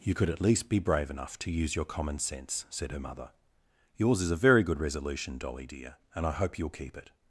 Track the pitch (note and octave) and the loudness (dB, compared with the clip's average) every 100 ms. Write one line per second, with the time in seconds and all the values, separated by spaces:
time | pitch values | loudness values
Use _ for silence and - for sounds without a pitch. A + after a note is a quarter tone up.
0 | G#2 F2 E2+ D2+ G#2 A#2 - G#2 F2 D#2 | 0 2 0 2 4 4 2 0 2 2
1 | C#2+ C#2 C2 - - E2 D#2+ E2 D2+ - | 0 -6 -10 -8 -4 0 0 -2 -4 -4
2 | D2+ D2 - C2+ C2+ - - - D#2+ C#2+ | -4 -4 -6 -8 -8 -8 -8 -8 -6 -6
3 | C2 B1+ - _ _ _ _ _ _ - | -8 -12 -14 _ _ _ _ _ _ 0
4 | A2 G#2+ F2 E2+ C3 A#2+ E2+ D2 D2+ D2 | 2 4 2 6 8 8 6 0 -2 -2
5 | C#2+ C#2+ - C2 C2+ B1+ C2 C#2 B1 - | -4 -6 -6 -8 -8 -10 -12 -14 -14 -18
6 | _ F2 E2 D2+ F#2+ - D#2 - C#2 - | _ -4 -2 0 -2 -2 -6 -6 -12 -12
7 | - _ _ | -18 _ _